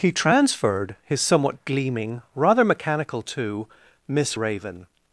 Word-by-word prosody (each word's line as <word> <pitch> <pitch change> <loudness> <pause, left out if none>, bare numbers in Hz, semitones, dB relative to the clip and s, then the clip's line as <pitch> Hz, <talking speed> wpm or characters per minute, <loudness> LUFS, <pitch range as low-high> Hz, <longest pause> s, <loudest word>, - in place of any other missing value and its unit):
He 185 -3 +4
transferred 235 - +2
his 145 -4 -2
somewhat 145 -6 +2
gleaming, 120 -4 -4
rather 215 - +5
mechanical 150 - -1
to 110 -3 -6 0.4
Miss 145 +1 0
Raven. 105 -5 -6
135 Hz, 115 wpm, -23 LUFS, 110-155 Hz, 0.4 s, rather